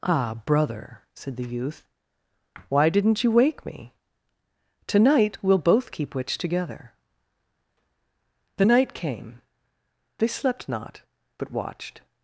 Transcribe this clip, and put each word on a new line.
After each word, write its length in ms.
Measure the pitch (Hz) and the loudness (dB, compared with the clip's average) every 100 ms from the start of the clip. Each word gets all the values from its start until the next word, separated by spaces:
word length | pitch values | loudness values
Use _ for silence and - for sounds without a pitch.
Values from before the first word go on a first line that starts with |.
"Ah, 300 | - 156 117 110 | 0 0 0 -6
brother!" 560 | - 151 147 110 - - _ | 0 0 0 -4 -12 -18 _
said 240 | - - 123 | -12 -10 -8
the 100 | 123 | -6
youth, 400 | 120 131 - _ _ _ _ _ _ _ - - | -4 -6 -8 _ _ _ _ _ _ _ -20 0
"why 200 | 139 160 | 2 4
didn't 340 | 185 202 214 | 4 2 2
you 80 | 240 | 2
wake 340 | 226 277 - | 4 4 0
me? 280 | - - 120 _ _ _ _ _ _ _ _ _ - | -12 -12 -16 _ _ _ _ _ _ _ _ _ 0
To 120 | 208 | 4
night 380 | 233 294 214 - | 6 4 2 0
we'll 140 | 190 190 | 2 2
both 340 | 170 220 - | 4 2 0
keep 240 | - 147 | -8 -6
witch 220 | 135 123 - | -6 -6 -6
together." 560 | 165 180 165 113 117 _ _ _ _ _ _ _ _ _ _ _ _ _ _ _ _ - | -4 -4 -4 -10 -16 _ _ _ _ _ _ _ _ _ _ _ _ _ _ _ _ 0
The 80 | |
night 300 | 202 240 254 | 4 4 2
came; 480 | - 156 107 110 117 _ _ _ _ _ _ _ _ | -4 -8 -8 -12 -18 _ _ _ _ _ _ _ _
they 100 | 233 | -4
slept 400 | - 262 247 - | -2 -4 -4 -8
not, 340 | 113 110 - _ _ _ _ | -8 -8 -18 _ _ _ _
but 140 | 135 | -6
watched. 500 | 107 - - - - _ _ | -6 -6 -10 -18 -18 _ _